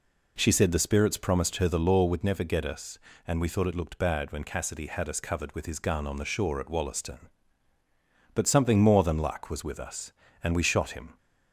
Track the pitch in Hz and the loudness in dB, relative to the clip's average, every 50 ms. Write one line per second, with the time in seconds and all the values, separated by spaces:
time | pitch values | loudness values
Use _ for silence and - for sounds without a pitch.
0 | _ _ _ _ _ _ _ - - 113 - - 107 90 85 82 - - 110 104 | _ _ _ _ _ _ _ 0 2 2 4 4 4 4 4 0 2 4 4 4
1 | 107 101 - - - - 92 90 85 - - - 95 85 82 82 82 90 95 95 | 4 4 0 -2 -2 0 2 2 2 0 0 0 0 0 2 2 2 4 4 4
2 | 90 87 90 82 - 98 95 - 90 82 87 82 76 71 76 - - - - - | 4 2 0 0 -2 -2 -2 -2 -2 -2 -2 -2 -2 -4 -8 -10 -12 -16 -16 -18
3 | _ - - - _ - 85 82 85 82 - 101 90 90 85 87 82 - - _ | _ -20 -20 -18 _ -4 -2 0 0 0 0 0 -2 -2 -2 -4 -8 -8 -4 _
4 | 95 87 80 73 73 71 - 73 73 - - 90 - - - - 76 76 - - | 0 0 0 0 -4 -6 -8 -10 -8 -6 -6 -6 -6 -6 -8 -8 -10 -8 -6 -6
5 | 82 76 76 - - - 85 76 76 71 - 82 - 80 78 - - 92 82 76 | -6 -4 -6 -8 -6 -6 -6 -6 -6 -8 -8 -8 -8 -8 -10 -6 -4 -2 -2 -2
6 | 73 71 71 71 73 - - - 104 82 71 67 67 - 80 82 76 67 - - | -4 -6 -6 -6 -6 -6 -2 -2 -2 -2 -2 -4 -6 -4 -4 -2 -2 -2 -6 -8
7 | - - - - - - _ _ _ _ _ _ _ _ _ _ _ _ _ _ | -10 -10 -14 -16 -20 -20 _ _ _ _ _ _ _ _ _ _ _ _ _ _
8 | _ _ _ _ _ _ _ 113 98 - - 143 131 120 113 101 107 107 107 101 | _ _ _ _ _ _ _ -2 0 4 4 4 4 6 6 6 8 8 8 6
9 | 87 87 80 78 78 67 - - - - 80 76 - 73 67 - 64 - - - | 6 4 0 0 -2 -4 -4 -8 -10 -10 -10 -8 -8 -8 -8 -8 -12 -12 -12 -14
10 | - - _ _ _ _ _ _ - 87 85 87 82 - - 101 78 - - 60 | -14 -14 _ _ _ _ _ _ -2 0 0 2 2 2 2 0 0 -2 -8 -14
11 | 58 62 - _ _ _ _ _ _ _ | -14 -16 -20 _ _ _ _ _ _ _